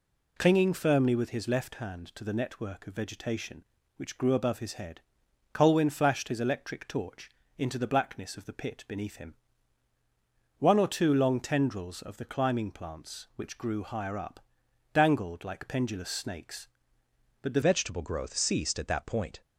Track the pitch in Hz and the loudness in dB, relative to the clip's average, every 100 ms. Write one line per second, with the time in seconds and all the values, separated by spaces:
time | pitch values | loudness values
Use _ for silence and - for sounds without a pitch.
0 | _ _ _ _ 180 190 185 - 160 143 | _ _ _ _ 4 6 4 2 4 6
1 | 127 120 113 120 110 123 - - 107 87 | 6 2 0 -4 -2 -2 -2 -10 -10 -10
2 | 85 - 104 107 123 - 104 92 - 98 | -12 -10 -4 -2 -4 -6 -8 -8 -10 -8
3 | 110 - - 113 - 80 _ _ _ - | -8 -6 -4 -4 -6 -14 _ _ _ -12
4 | - - 127 131 123 110 110 - 87 80 | -12 0 2 4 0 -2 -8 -8 -12 -14
5 | _ _ _ _ _ - 156 156 151 - | _ _ _ _ _ 4 6 6 2 4
6 | 147 135 - 117 120 139 - - - 123 | 2 2 -4 -2 0 -2 -6 -12 -6 -6
7 | 90 - - _ _ - 127 123 120 135 | -6 -12 -20 _ _ -6 -4 -2 2 2
8 | - - 117 - - - 123 - - 104 | 2 -8 -12 -12 -14 -8 -10 -10 -10 -8
9 | 104 - 82 - _ _ _ _ _ _ | -8 -8 -16 -18 _ _ _ _ _ _
10 | _ _ _ _ _ _ 151 208 190 - | _ _ _ _ _ _ 4 6 4 2
11 | 160 139 131 127 - 147 135 104 90 90 | 4 6 6 2 0 2 2 0 -8 -10
12 | - - 117 - 131 120 104 - 87 80 | -14 -12 -8 0 0 0 -4 -8 -12 -12
13 | - - - - - - 120 107 98 113 | -14 -16 -16 -12 -10 -6 -4 -4 -4 -6
14 | 98 101 85 - _ _ _ _ _ 151 | -4 -6 -8 -14 _ _ _ _ _ 4
15 | 156 139 92 85 95 95 - 131 120 98 | 6 4 0 -8 -10 -10 -6 -4 -2 -4
16 | 87 - 123 85 - - - _ _ _ | -6 -6 -6 -8 -12 -16 -16 _ _ _
17 | _ _ _ _ 135 131 151 190 - 87 | _ _ _ _ -2 2 4 2 0 -6
18 | 76 76 65 - - 98 76 - 73 76 | -4 -4 -4 -2 0 0 0 -4 -2 -2
19 | - 113 90 - _ | -2 -4 -4 -10 _